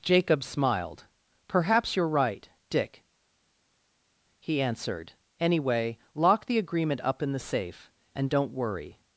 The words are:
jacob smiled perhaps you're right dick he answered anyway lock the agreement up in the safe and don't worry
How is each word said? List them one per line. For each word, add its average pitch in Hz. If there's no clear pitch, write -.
jacob 175
smiled 95
perhaps 196
you're 175
right 135
dick -
he 156
answered 113
anyway 131
lock 180
the 240
agreement 165
up 135
in 139
the 135
safe 95
and 135
don't 139
worry 104